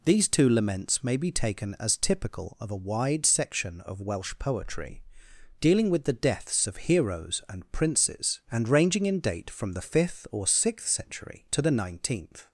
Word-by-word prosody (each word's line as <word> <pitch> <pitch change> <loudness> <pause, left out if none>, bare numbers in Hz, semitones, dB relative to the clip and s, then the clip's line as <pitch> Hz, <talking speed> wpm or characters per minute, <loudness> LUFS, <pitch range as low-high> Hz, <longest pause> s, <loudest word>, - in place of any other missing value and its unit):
These 190 +5 +5
two 140 -5 +5
laments 100 -4 +1
may 125 0 0
be 175 +7 -2
taken 105 -6 -4
as 110 -2 +3
typical 100 - -3
of 115 -3 -10
a 100 -2 -8
wide 130 +10 -2
section 100 - +2
of 95 +1 -12
Welsh 100 -2 -6
poetry, - - -7 0.6
dealing 195 +6 +4
with 170 -4 0
the 135 -5 -2
deaths - - +1
of - - -12
heroes 95 - +1
and 95 -4 -14
princes, 160 -3 +2
and 115 0 -2
ranging 180 +8 +4
in 195 -2 0
date 85 - -5
from 105 -6 -8
the 90 - -8
fifth 165 - -1
or 100 -3 -6
sixth 225 - +3
century - - -4
to 150 - +2
the 160 +1 +2
nineteenth. 90 -9 -5
115 Hz, 170 wpm, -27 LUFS, 100-160 Hz, 0.6 s, These